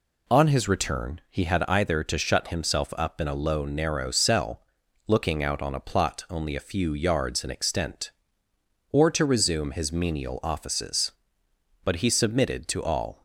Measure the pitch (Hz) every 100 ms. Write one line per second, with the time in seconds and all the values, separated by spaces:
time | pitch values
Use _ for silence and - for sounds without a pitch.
0 | _ _ _ 127 156 139 98 95 - 67
1 | 58 82 _ - 85 87 - 98 104 78
2 | 78 76 - 98 - 85 - 80 71 -
3 | 82 - 73 71 78 78 71 71 80 73
4 | 65 - - 110 57 60 _ _ _ _
5 | - 107 - 78 71 71 69 67 - 98
6 | 80 - - 85 76 71 - 98 85 73
7 | 85 78 64 - 65 - - - 78 -
8 | - _ _ _ _ _ _ _ _ 135
9 | 160 160 147 123 87 80 73 85 73 85
10 | 87 76 64 65 80 73 - - - -
11 | - _ _ _ _ _ _ _ - 87
12 | 120 - 113 120 104 64 - 92 - 73
13 | 55 -